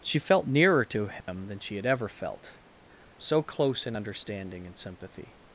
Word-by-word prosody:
She - - +2
felt 190 +6 +4
nearer 150 +2 +7
to 105 -2 -3
him 95 0 -10
than 100 -1 -10
she 105 - -6
had 100 - -6
ever 125 -5 +2
felt, - - -10 0.6
so 155 0 +2
close 140 -5 0
in 115 -3 -5
understanding 95 -3 -7
and 90 - -17
sympathy. 90 -2 -11
105 Hz, 175 wpm, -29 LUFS, 95-140 Hz, 0.6 s, nearer